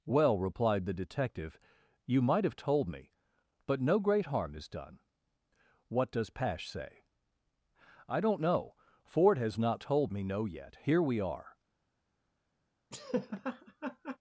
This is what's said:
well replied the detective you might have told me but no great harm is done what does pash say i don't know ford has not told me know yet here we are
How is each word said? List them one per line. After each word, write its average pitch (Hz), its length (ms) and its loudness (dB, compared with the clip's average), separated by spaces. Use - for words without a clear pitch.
well 127 340 4
replied 95 480 0
the 98 80 -4
detective 90 640 -6
you 127 180 2
might 160 200 2
have 170 120 0
told 139 340 0
me 69 220 -12
but 135 120 0
no 151 200 4
great 202 280 2
harm 92 280 -4
is 76 120 -12
done - 320 -12
what 123 220 -2
does 113 200 -2
pash 104 360 -4
say - 360 -12
i 131 100 -2
don't 196 220 0
know 156 320 0
ford 180 320 6
has 110 220 0
not 113 240 0
told 143 340 0
me 101 120 -4
know 98 220 -2
yet 73 380 -10
here 160 180 4
we 127 180 2
are 87 380 -4